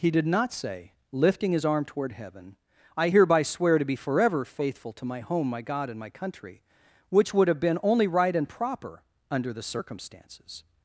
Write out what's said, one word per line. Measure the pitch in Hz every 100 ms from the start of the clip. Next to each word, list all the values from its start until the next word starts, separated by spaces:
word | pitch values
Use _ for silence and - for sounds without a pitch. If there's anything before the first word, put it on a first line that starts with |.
He | 170
did | 160
not | 156 185 247
say, | - 113 92 87 _ _
lifting | 131 165 190 196
his | 165 151
arm | 151
toward | 147 - 135
heaven, | 117 101 95 90 - _ _ _ -
"I | 170
hereby | 196 180 165
swear | 143 - 175 160
to | 139
be | 135
forever | - 143 233 165 123
faithful | - 143 - 117
to | - 127
my | 127
home, | 110 175 135
my | 117
God, | 117 143 139
and | 110
my | 110
country!" | - 190 - 95 95 _ _ _ _ _
which | 190 190
would | 196 185
have | 151
been | 170 160
only | 202 233 202
right | 175 180 175
and | 143
proper | - 240 254 95 82 _ _ _
under | 135 123
the | 113
circumstances. | - 120 - 95 - 90 _ - - - _ _